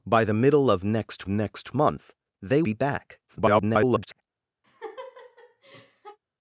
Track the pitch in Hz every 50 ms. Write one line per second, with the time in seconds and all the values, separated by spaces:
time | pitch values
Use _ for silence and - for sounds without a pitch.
0 | _ 98 113 113 113 101 107 107 123 139 143 147 139 120 101 90 92 104 110 110
1 | 104 - - - - 95 98 104 107 98 - - - - - 131 151 117 73 -
2 | - - _ _ _ _ _ _ 98 92 131 151 165 107 110 - 127 143 127 -
3 | _ _ - _ _ _ _ - 92 110 104 107 95 107 113 107 104 127 117 107
4 | 95 - - _ _ _ _ _ _ _ _ _ _ _ _ _ - 403 - 508
5 | 523 508 494 494 - - _ 466 - _ _ _ _ 554 - - - _ _ _
6 | _ 415 427 _ _ _ _ _